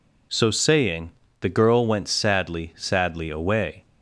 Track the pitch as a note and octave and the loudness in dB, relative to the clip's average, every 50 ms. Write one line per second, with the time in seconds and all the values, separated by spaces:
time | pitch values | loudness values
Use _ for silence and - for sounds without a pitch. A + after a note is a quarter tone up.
0 | _ _ _ _ _ _ - - A#2 A2 G2 - - - D#3 D#3 B2+ F#2+ E2 E2 | _ _ _ _ _ _ -2 0 0 2 2 0 2 2 2 2 2 0 -2 -4
1 | E2 E2 _ _ _ _ _ _ - F#2+ F2 A#2 A2 A2+ A#2 A#2+ A#2+ A2 A2 G2+ | -8 -12 _ _ _ _ _ _ -6 -2 2 4 4 4 4 4 2 2 0 -2
2 | F2 - - - - G#2+ G2 F#2+ F2 E2 E2+ E2 E2 E2 _ - - - G2+ F#2 | -2 -4 -4 -2 0 2 0 0 0 -2 -6 -8 -8 -10 _ -12 -4 0 0 2
3 | F2+ F2 D#2+ E2 D#2+ D#2+ D2+ D#2 E2 F#2 G#2+ A2 G2 D#2 - - _ _ _ _ | 2 0 -2 -4 -8 -6 -6 -4 -2 0 0 0 0 -4 -6 -12 _ _ _ _